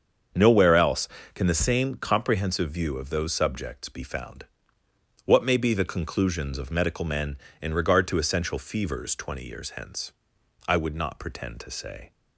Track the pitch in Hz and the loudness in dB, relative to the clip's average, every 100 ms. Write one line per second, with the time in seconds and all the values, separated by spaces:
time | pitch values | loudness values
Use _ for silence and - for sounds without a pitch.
0 | _ _ _ 85 107 110 90 85 80 64 | _ _ _ 6 8 10 8 8 6 0
1 | - - - - 90 85 - 123 135 - | -6 -12 -18 0 2 2 2 2 0 -4
2 | - 107 110 104 98 95 80 80 80 65 | 0 0 2 0 0 -2 -4 -2 -4 -4
3 | 65 76 80 - 76 64 65 - - 65 | -4 -4 -2 0 -2 -2 -10 -10 -12 -12
4 | 65 69 62 67 - _ _ _ _ _ | -8 -8 -10 -16 -20 _ _ _ _ _
5 | _ _ - 123 120 127 120 101 92 92 | _ _ 4 4 6 2 2 0 0 -2
6 | 80 - 95 85 69 69 67 82 87 - | -2 0 0 0 -6 -6 -4 -2 -2 -2
7 | 82 73 73 71 - _ 80 80 82 92 | -4 -2 -4 -8 -14 _ -4 -2 4 2
8 | 92 90 71 90 85 67 - 107 95 67 | 2 -2 0 -2 -2 -6 -6 -4 -4 -4
9 | - - - 67 62 58 - - - - | -6 -8 -8 -10 -10 -12 -12 -12 -12 -12
10 | - _ _ _ _ _ - 87 78 80 | -12 _ _ _ _ _ -2 0 0 -4
11 | 78 - - - 62 57 - - 52 50 | -6 -6 -12 -8 -10 -10 -12 -12 -12 -14
12 | - _ _ | -18 _ _